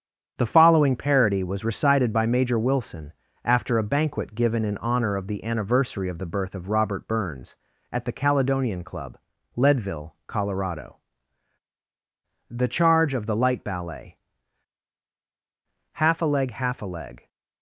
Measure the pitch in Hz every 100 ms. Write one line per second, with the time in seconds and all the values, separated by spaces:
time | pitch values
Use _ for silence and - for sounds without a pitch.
0 | _ _ _ - 120 165 165 165 143 123
1 | 143 139 110 98 90 98 110 - 143 143
2 | 120 110 113 123 123 117 120 135 - 82
3 | 73 - _ _ 113 123 - 117 107 143
4 | 156 - - 107 117 113 107 104 113 123
5 | 113 98 95 104 110 117 101 127 127 -
6 | 92 85 87 98 95 92 90 110 104 101
7 | - 113 95 67 - - _ _ _ 123
8 | 123 - 143 143 131 135 127 92 82 85
9 | 67 - _ _ _ - 139 139 98 80
10 | 76 _ - 110 101 95 95 80 55 -
11 | _ _ _ _ _ _ _ _ _ _
12 | _ _ _ _ _ 120 123 - 170 165
13 | 156 131 104 107 127 123 - 90 87 71
14 | 58 _ _ _ _ _ _ _ _ _
15 | _ _ _ _ _ _ _ _ _ -
16 | 156 165 160 143 131 104 127 127 101 87
17 | 64 64 _ _ _ _